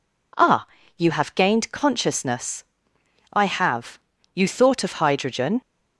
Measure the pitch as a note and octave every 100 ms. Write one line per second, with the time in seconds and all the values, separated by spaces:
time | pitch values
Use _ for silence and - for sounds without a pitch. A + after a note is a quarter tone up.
0 | _ _ _ - E4+ C3 - _ _ _
1 | E3+ D3+ D3 - F#3+ A3+ - - C#4+ -
2 | D#3 - C3+ A#2+ - - _ _ _ _
3 | _ _ _ G#3 G3 - F3 A#2+ - -
4 | _ _ _ F3 F#3+ - B3+ B3 F#3 -
5 | D3+ C#3+ C3+ - C3 A#3+ _ _ _